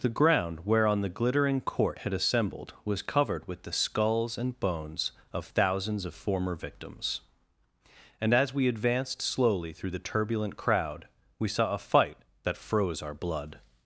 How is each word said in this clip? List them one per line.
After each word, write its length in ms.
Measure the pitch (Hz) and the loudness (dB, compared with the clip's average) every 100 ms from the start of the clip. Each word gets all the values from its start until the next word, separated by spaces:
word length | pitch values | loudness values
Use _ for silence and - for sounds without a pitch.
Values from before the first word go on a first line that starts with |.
The 80 | 127 | 0
ground 560 | 113 156 143 85 80 | 4 4 4 0 -4
whereon 360 | 92 113 110 104 | 2 4 4 4
the 80 | 98 | 0
glittering 520 | 90 120 139 139 135 | 0 0 2 2 0
court 380 | - - 98 - | -2 0 0 0
had 120 | - | -4
assembled 640 | 92 - 120 104 - - - | -2 0 0 0 -4 -12 -8
was 200 | 104 98 | -4 -4
covered 440 | - 143 127 82 95 | 0 0 0 -2 -4
with 140 | 87 | -10
the 100 | 104 | -6
skulls 640 | - - - 110 113 117 | -4 -2 0 2 0 -2
and 240 | - 123 123 | -2 -4 0
bones 520 | 98 82 78 78 - - _ | -2 -2 -4 -6 -8 -10 _
of 140 | 90 | -8
thousands 600 | - - 95 95 101 104 | -2 2 2 2 -2 -4
of 100 | 90 | -4
former 400 | - - 95 92 | -6 -2 0 -2
victims, 680 | 85 73 - 80 80 - - _ _ _ _ _ _ _ - - _ | -4 -8 -10 -14 -8 -6 -8 _ _ _ _ _ _ _ -20 -20 _
and 140 | 110 | 2
as 180 | 120 135 | 4 2
we 160 | 135 127 | 0 0
advanced 540 | 113 120 123 131 - | 2 0 0 -4 -6
slowly 520 | - - 120 98 82 | -4 2 2 2 -4
through 180 | 78 95 | -6 -4
the 80 | 87 | -4
turbulent 580 | - 110 107 110 107 - | -2 -2 0 -2 -2 -2
crowd 500 | - 104 78 78 - _ _ _ | 0 2 0 -8 -14 _ _ _
we 100 | 107 | -2
saw 280 | - 107 | 0 0
a 20 | 101 | 0
fight 400 | - 147 113 - _ _ | 4 4 4 -4 _ _
that 160 | 90 87 | -6 -6
froze 460 | - 107 95 80 | 0 0 2 -2
our 100 | 76 | -6
blood. 460 | 73 87 80 76 - _ _ | -6 -4 -4 -6 -14 _ _